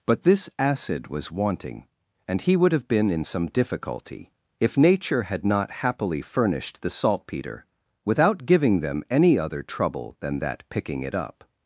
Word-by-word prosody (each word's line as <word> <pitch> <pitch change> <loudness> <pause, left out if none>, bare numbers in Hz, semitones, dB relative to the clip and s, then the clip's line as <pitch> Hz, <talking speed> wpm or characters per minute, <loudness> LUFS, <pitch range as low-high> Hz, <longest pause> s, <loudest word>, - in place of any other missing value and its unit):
But 115 -1 +2
this 190 +3 +4
acid 135 0 -1
was 75 +2 -7
wanting, 100 +1 -4 0.4
and 95 +1 -2
he 185 - +4
would 180 0 +5
have 145 -6 0
been 110 -3 +3
in 80 -4 -1
some 85 +1 -3
difficulty, 125 +7 -4 0.3
if 115 - +1
nature 170 -4 +5
had 100 - -6
not 100 -1 +1
happily 105 - -2
furnished - - -2
the - - -4
saltpeter, 65 - -3 0.4
without 150 - +3
giving 135 - +5
them 75 -1 -4
any 165 +7 +6
other 75 -2 -4
trouble - - -4
than 70 -1 -4
that - - -5
picking 65 - -5
it 65 - -6
up. - - -6
110 Hz, 165 wpm, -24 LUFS, -, 0.4 s, any